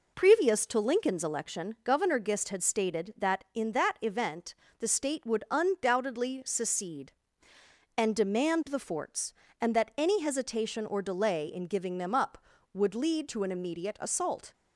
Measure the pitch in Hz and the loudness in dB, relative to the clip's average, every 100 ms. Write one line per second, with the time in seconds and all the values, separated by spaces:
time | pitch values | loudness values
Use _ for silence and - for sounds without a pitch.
0 | _ - 370 453 277 214 - 226 208 370 | _ 4 8 10 8 2 2 0 2 2
1 | 320 180 160 147 - 175 180 220 - 285 | 2 0 -2 -4 -6 -8 -8 -6 0 2
2 | 370 277 196 208 - 190 - - 190 165 | 2 0 0 -2 -2 -2 -2 0 -2 -2
3 | 180 - 190 190 - 226 220 226 392 - | -6 -2 -2 -2 -4 -4 -2 0 0 0
4 | 226 196 202 160 - - _ _ 226 - | -4 -2 -4 -6 -14 -18 _ _ -2 0
5 | 269 311 226 214 - 277 359 370 247 247 | 0 -4 -2 -2 0 0 2 2 2 2
6 | 262 233 254 262 - - 226 - 185 147 | 0 -4 -4 -4 -6 -4 -2 -2 -4 -10
7 | 139 _ _ _ - - - _ _ - | -12 _ _ _ -20 -20 -20 _ _ 0
8 | 220 208 196 214 311 330 285 277 - 160 | 0 2 2 2 2 0 -2 -6 -4 -6
9 | - - - _ - _ 233 226 220 - | -4 -8 -8 _ -20 _ 0 2 0 0
10 | 320 415 302 269 247 226 220 233 214 202 | 0 2 0 -2 -4 -4 -4 -4 -4 -4
11 | 190 180 214 165 151 180 175 202 180 180 | -4 -2 0 0 -4 -6 -4 -4 -4 -4
12 | 180 254 - - _ _ _ 185 202 214 | -2 0 0 -6 _ _ _ 0 0 2
13 | 320 320 294 226 190 180 180 170 190 - | 0 0 -4 -4 -4 -4 -6 -6 -8 -8
14 | - - 359 - - _ _ | -4 -2 -2 -4 -10 _ _